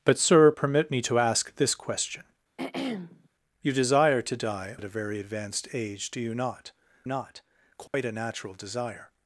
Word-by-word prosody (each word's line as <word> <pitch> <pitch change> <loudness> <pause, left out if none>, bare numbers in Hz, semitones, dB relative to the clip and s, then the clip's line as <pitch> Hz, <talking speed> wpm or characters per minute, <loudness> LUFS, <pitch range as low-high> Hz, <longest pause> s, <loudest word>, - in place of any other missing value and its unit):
But, - - +5
sir, 155 -5 +9
permit 150 +1 +1
me 130 -3 0
to 120 -1 +2
ask 115 -2 +2
this - - +3
question: - - -4 1.4
you 145 - 0
desire 135 0 +4
to 125 - -4
die 100 -5 -6
at - - -17
a 105 - -9
very 105 0 -6
advanced 105 0 -6
age, 105 -6 -5
do 125 - -7
you 115 -1 -5
not 125 -3 -6 0.4
not., 130 -4 -7 0.4
quite 135 -3 -5
a 120 - -4
natural 110 -3 -7
desire." 110 +3 -8
120 Hz, 160 wpm, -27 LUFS, 105-135 Hz, 1.4 s, sir